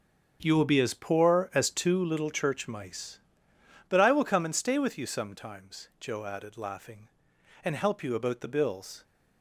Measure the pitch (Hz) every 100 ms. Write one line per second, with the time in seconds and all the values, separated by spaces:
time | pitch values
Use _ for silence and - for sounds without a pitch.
0 | _ _ _ _ 160 156 147 143 123 -
1 | - 160 170 175 185 143 120 - 180 185
2 | 175 160 151 - 143 131 - 107 95 -
3 | - - _ _ _ _ _ - _ 185
4 | 208 294 - 190 165 - - 277 269 -
5 | 120 - 104 98 113 101 98 - - _
6 | - 107 104 98 104 110 101 98 - 107
7 | 107 _ _ _ _ - 180 147 202 196
8 | 139 113 123 120 - 143 139 95 - -
9 | _ _ _ _